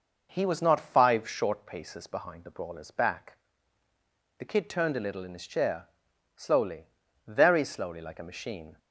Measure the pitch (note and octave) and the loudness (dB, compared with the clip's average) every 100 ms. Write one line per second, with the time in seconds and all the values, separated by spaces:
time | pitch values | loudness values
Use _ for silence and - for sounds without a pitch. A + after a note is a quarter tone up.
0 | _ _ _ - F#3+ D3+ E3 D3 - C#3 | _ _ _ -4 -2 2 4 4 4 6
1 | B2 A#2 A2 - G#2+ G#2 - F#2 D#2+ F2 | 6 4 -2 -2 -2 -2 -6 -12 -12 -16
2 | - F#2+ F2+ E2 F2 - E2+ E2 - - | -10 -10 -10 -16 -16 -12 -10 -10 -10 0
3 | A#2 F2 - _ _ _ _ _ _ _ | 0 0 -14 _ _ _ _ _ _ _
4 | _ _ _ _ - G#3+ E3 F3 E3 C3 | _ _ _ _ -2 -2 -2 -2 0 0
5 | G2+ F#2+ F#2 F2 - E3 B2+ E2 - _ | -4 -6 -10 -12 -6 -2 0 -2 -10 _
6 | _ _ _ _ - D3 G2+ D#2+ - _ | _ _ _ _ 2 2 2 -6 -16 _
7 | _ _ - A2 E3 E3+ C3+ - F#2 E2 | _ _ -6 4 6 6 0 -6 -6 -6
8 | D#2+ E2 E2+ - B2+ F#2+ D#2+ D#2+ _ | -10 -10 -12 -10 -10 -10 -12 -20 _